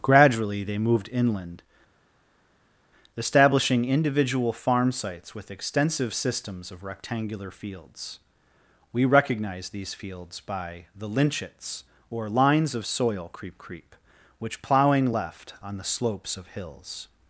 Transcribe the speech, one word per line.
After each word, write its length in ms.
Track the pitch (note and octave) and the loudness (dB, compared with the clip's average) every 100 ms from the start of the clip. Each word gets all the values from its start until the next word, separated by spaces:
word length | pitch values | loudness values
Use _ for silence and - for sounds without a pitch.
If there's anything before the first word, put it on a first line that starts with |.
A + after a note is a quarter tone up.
Gradually, 600 | - C3+ D3 A2+ G#2 G2+ | 8 8 8 6 -2 -4
they 160 | G2 G#2 | -4 -2
moved 300 | A2+ A#2 G2 | 2 2 2
inland, 500 | B2 A#2+ G2+ F2 F2 _ _ _ _ _ _ _ _ _ _ _ _ _ _ _ - | 0 0 0 -6 -14 _ _ _ _ _ _ _ _ _ _ _ _ _ _ _ -8
establishing 680 | - C#3+ C#3 C3+ - B2 | 2 6 6 6 2 0
individual 680 | B2 C#3+ D#3 C#3 C3 C3 A#2+ | 2 0 2 2 2 2 0
farm 400 | A2 - B2 B2+ | -2 0 2 2
sites 420 | B2 G2+ F2 - | 0 -6 -10 -14
with 160 | A2 - | -14 -12
extensive 640 | G2 - C#3 D#3 - B2 | -10 -2 0 0 0 -4
systems 580 | - C3 - - F2+ F2+ | -2 -4 -4 -8 -12 -12
of 120 | F2 | -12
rectangular 680 | G2 F#2+ - A#2 A2 G#2+ F#2+ | -12 -12 -8 -6 -4 -6 -10
fields. 680 | - G#2 F#2+ C#2 - - - _ _ _ _ _ _ _ | -10 -12 -12 -16 -16 -14 -16 _ _ _ _ _ _ _
We 120 | A#2+ | 0
recognize 680 | C3 C#3 - A2 G#2+ F#2 - | 6 4 4 -4 -4 -8 -10
these 240 | G#2 F#2+ | -10 -10
fields 460 | - G2 F#2 F2 - | -10 -12 -12 -14 -16
by 440 | - F#2+ F2 F2 F2 | -8 -8 -8 -12 -18
the 140 | G2 G#2+ | -12 -4
"lynchets" 760 | A2+ D3 - F#2+ _ - - - _ _ | 0 0 0 -10 _ -12 -12 -16 _ _
or 180 | A#2 G#2+ | -8 -2
lines 460 | A#2 C3+ D3+ D#3 | 4 4 4 2
of 120 | A#2+ G2+ | -4 -6
soil 440 | - A#2+ G2+ E2+ | -2 -2 -2 -8
creep 260 | - F#2 - | -12 -14 -14
creep 360 | - E2+ _ - _ _ _ _ | -16 -16 _ -20 _ _ _ _
which 220 | A2+ - | -10 -10
plowing 540 | - C3+ C#3+ C#3 C3 | 2 4 6 4 2
left 400 | A2+ E2 - - - | 0 -4 -12 -20 -16
on 140 | G2+ G2 | -10 -8
the 60 | |
slopes 520 | - - A#2+ G2 - | -6 -2 -2 -4 -8
of 140 | - F2+ | -12 -10
hills. 580 | - F2 C2+ - - - _ | -12 -12 -14 -16 -16 -18 _